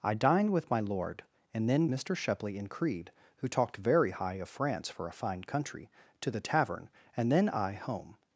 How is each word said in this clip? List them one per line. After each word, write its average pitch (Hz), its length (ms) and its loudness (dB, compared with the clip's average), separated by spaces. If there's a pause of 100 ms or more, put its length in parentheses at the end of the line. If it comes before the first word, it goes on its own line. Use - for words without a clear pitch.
I 107 120 0
dined 175 360 4
with 175 200 0
my 117 80 2
Lord, 95 440 -4 (300)
and 113 160 2
then 147 200 4
Mister 131 240 -2
Shepley 104 420 -2
and 101 140 -6
Creed 98 420 -4 (260)
(who 135 100 -4
talked 123 300 0
very 113 340 4
high 92 240 -4
of 92 120 -6
France 131 420 -4
for - 180 -8
a 85 100 -10
fine 92 280 -4
country) - 440 -6 (300)
to - 100 -2
the 107 120 -4
tavern, 95 500 0 (260)
and 117 140 2
then 190 180 6
I 101 240 0
home. 98 440 -8 (180)